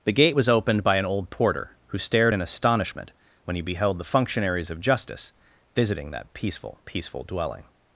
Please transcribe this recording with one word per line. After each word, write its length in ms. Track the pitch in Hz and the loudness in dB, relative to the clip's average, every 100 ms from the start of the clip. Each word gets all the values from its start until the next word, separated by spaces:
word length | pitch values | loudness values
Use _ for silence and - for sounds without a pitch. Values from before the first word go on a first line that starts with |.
The 100 | - | 2
gate 220 | 107 160 | 4 4
was 140 | 143 120 | 6 4
opened 340 | 113 104 107 | 4 4 2
by 140 | 101 98 | 2 2
an 80 | |
old 260 | 95 98 95 | 2 -2 -6
porter, 460 | - 113 85 - _ _ | 0 0 0 -8 _ _
who 100 | 101 | -6
stared 360 | - 113 117 | 0 4 4
in 100 | 104 | 2
astonishment 720 | 87 - 120 117 92 - - _ _ _ | -2 0 2 2 -2 -8 -16 _ _ _
when 100 | - | -6
he 80 | 87 | -4
beheld 340 | 85 87 101 90 | -4 0 0 0
the 140 | 85 | 0
functionaries 580 | 135 127 117 98 90 82 | 0 0 0 0 -2 -4
of 100 | 82 | -4
justice 540 | 104 131 - - - _ _ _ _ | 0 0 -2 -10 -14 _ _ _ _
visiting 340 | - 110 82 73 | 0 0 0 -6
that 240 | 64 - | -12 -12
peaceful 480 | - 101 - 53 - | -6 -6 -6 -12 -16
peaceful 380 | - 95 - 65 | -10 -8 -6 -8
dwelling. 400 | - 92 78 50 - _ _ | -8 -6 -6 -8 -16 _ _